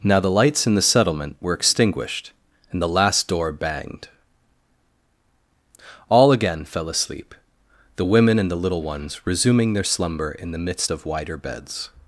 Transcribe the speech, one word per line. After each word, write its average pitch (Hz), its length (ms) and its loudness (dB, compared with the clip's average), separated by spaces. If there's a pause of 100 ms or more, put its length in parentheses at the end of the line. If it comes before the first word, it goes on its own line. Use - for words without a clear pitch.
Now 98 160 4
the 95 120 0
lights 120 340 2
in 110 100 2
the 98 60 2
settlement 78 580 0
were 87 140 -2
extinguished, - 760 0 (400)
and 90 100 -4
the 87 60 0
last 95 400 2
door 85 240 -2
banged. 76 560 -8 (2000)
All 131 220 8
again 90 340 0
fell 82 240 -6
asleep; - 460 -8 (640)
the 95 80 0
women 110 340 4
and 95 100 0
the 87 60 -2
little 87 260 -2
ones 73 440 -8
resuming 113 480 2
their 101 100 -2
slumber 82 480 -4
in 87 200 -10
the 82 60 -8
midst 87 340 -4
of 80 160 -6
wider 78 320 -6
beds. - 540 -12 (160)